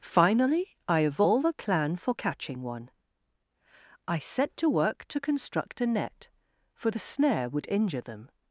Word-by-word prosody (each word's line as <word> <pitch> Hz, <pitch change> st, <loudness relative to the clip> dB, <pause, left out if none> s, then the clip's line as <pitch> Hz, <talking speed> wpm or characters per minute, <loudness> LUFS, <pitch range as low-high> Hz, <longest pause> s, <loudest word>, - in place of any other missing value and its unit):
Finally 255 Hz, -, +3 dB
I 165 Hz, -2 st, +4 dB
evolve 205 Hz, -, +3 dB
a 330 Hz, -, +3 dB
plan 175 Hz, -, 0 dB
for 240 Hz, +7 st, -2 dB
catching 135 Hz, -, -5 dB
one. 120 Hz, 0 st, -8 dB, 1.2 s
I 170 Hz, -1 st, -1 dB
set 265 Hz, -, -1 dB
to 325 Hz, -, +2 dB
work -, -, +1 dB
to 290 Hz, -, -2 dB
construct 285 Hz, -2 st, -2 dB
a 245 Hz, -, +2 dB
net, 230 Hz, -2 st, -3 dB, 0.5 s
for 225 Hz, -, -1 dB
the 225 Hz, -, -5 dB
snare 235 Hz, -, +2 dB
would 145 Hz, +3 st, -4 dB
injure 200 Hz, -, 0 dB
them. 115 Hz, +1 st, -14 dB
205 Hz, 155 wpm, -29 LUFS, -, 1.2 s, I